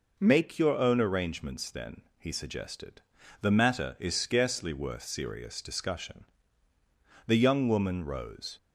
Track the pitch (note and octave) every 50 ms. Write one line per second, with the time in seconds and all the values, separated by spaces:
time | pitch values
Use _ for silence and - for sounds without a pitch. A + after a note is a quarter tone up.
0 | _ _ _ _ G3 G#3 C3+ D#3+ E3 - - - D#3+ D3+ C#3 B2 B2+ B2 B2 B2
1 | A2+ G2 F#2+ F#2 F2+ E2 D#2+ - - C#2 B1+ B1 - - _ B1+ A1+ A1+ A#1+ -
2 | _ _ _ _ _ E2+ D2+ - - C2+ - C2 G1+ - - - - - _ -
3 | _ _ _ _ - - - _ - G#2 G2+ G#2+ A#2 B2+ B2 - D2+ B1+ B1+ _
4 | - F2+ - - - - A#2 A#2+ B2+ B2 - - - E2+ D2 C2+ C#2+ C2 A#1 A#1
5 | - - - - C2+ A#1 G#1+ A#1+ A#1 A1 - - - - - - - G2 F2+ E2+
6 | - - - - - _ _ _ _ _ _ _ _ _ _ _ _ _ _ _
7 | _ _ _ - _ - A2+ A2+ A#2+ B2+ C#3 C#3 C3 A#2+ A2 G#2 G2+ F#2+ F2+ F2+
8 | E2 C#2+ C#2 C2 A#1 A1 G#1 - - - - _ _ _